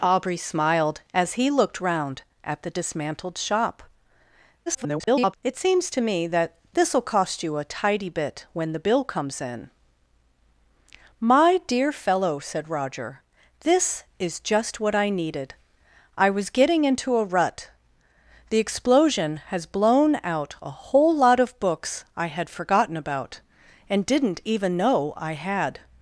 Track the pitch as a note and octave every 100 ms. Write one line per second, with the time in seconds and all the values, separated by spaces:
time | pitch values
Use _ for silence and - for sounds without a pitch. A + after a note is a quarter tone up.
0 | F3+ F#3 F#3 F3 - D#3+ D#3 E3 D3+ D3+
1 | _ F3+ F3+ - C4 C#4 G3+ - F3+ E3
2 | C#3+ C3 _ _ - D3 C3+ - E3 E3
3 | D3+ D3+ F3+ - - G#3 A3+ - - _
4 | _ _ _ _ _ _ E4+ - - -
5 | - B3+ G3 - C#4+ - F#4+ F#4 F4 -
6 | A3+ F3+ E3+ E3+ E3 _ _ - - C4+
7 | A#3 G#3 F3+ - E3 D3+ D3 - G#3 G#3
8 | F#3+ E3 C#3+ - - F3 D#3+ D#3 G3+ C4
9 | C4 E3+ C#3+ - C3+ A#2 - _ _ _
10 | _ _ _ _ _ _ _ _ _ -
11 | - _ A3+ C4 E4+ F#4 - A#3+ C#4+ C#4+
12 | - F#3+ F#3 C#3+ - D#3+ D#3 D#3 C3+ C#3
13 | A#2 C3+ _ _ _ _ D4+ F4+ - -
14 | - _ F3+ - - G#3+ A3+ - G#3+ G#3
15 | G3+ F#3+ D#3+ D3+ C3+ - _ _ _ _
16 | _ - G3 G3 G3 - D4 E4 C#4+ B3+
17 | - A#3 G3+ F3+ D3 - - _ _ _
18 | _ _ _ - _ A3 G#3+ - B3 C4
19 | D#4 A3 D#3 D3+ - F#3 D#3+ G3 G#3+ C4
20 | D4+ D4 F3+ D#3+ C#3+ - - C#3 - C4+
21 | D#4 D#4 B3 B3 B3 - F#3+ D#3 - -
22 | - - E3+ D3+ E3 - E3 G3 A3+ D#3+
23 | D3 C#3 B2 - _ _ - - _ G3+
24 | F#3+ C#4 B3 E3 G#3+ A3 F#3+ F3 G#3+ A3
25 | D3 - D#3+ D3+ E3+ G3 D3 - - _